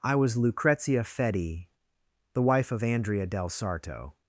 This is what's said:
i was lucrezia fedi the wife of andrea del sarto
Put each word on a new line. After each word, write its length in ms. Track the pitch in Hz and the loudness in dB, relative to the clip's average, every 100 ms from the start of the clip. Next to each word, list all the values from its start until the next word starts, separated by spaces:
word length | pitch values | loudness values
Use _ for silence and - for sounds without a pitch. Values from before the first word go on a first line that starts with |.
i 120 | 120 | 2
was 200 | 139 135 | 2 4
lucrezia 680 | 117 120 107 156 147 - 127 | 4 0 2 2 2 2 0
fedi 640 | 113 - 120 98 82 82 87 _ _ _ _ _ _ | 0 -2 0 0 -2 -6 -12 _ _ _ _ _ _
the 80 | 127 | 0
wife 300 | 123 131 127 | 2 2 0
of 100 | 117 | -2
andrea 440 | 117 117 107 104 92 | 0 0 0 -2 -2
del 240 | 98 87 | -2 -4
sarto 640 | - 104 85 - 58 65 _ | -4 -4 -4 -6 -10 -12 _